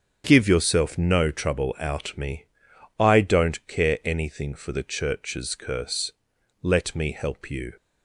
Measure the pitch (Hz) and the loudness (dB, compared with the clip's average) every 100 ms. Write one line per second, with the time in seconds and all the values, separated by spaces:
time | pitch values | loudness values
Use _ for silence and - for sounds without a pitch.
0 | _ _ - 143 101 85 - 87 76 - | _ _ 6 6 8 2 4 0 0 0
1 | 87 92 78 - - 67 65 - 76 73 | 2 2 2 0 -4 -2 -4 -4 -6 -6
2 | - - 71 69 _ _ _ - - - | -8 -8 -8 -8 _ _ _ -20 -20 0
3 | 110 110 101 90 82 80 - - 80 78 | 4 6 6 2 2 -2 -8 0 0 0
4 | 82 82 76 - 73 67 - 67 65 - | -2 -4 -4 -6 -8 -8 -8 -8 -6 -6
5 | 73 65 - 64 64 - - 64 62 - | -4 -4 -8 -10 -10 -10 -8 -8 -6 -8
6 | - _ _ _ _ _ - 87 - - | -8 _ _ _ _ _ 0 0 0 -6
7 | 76 - 73 69 - 67 62 - _ _ | -6 -4 -8 -8 -10 -10 -10 -14 _ _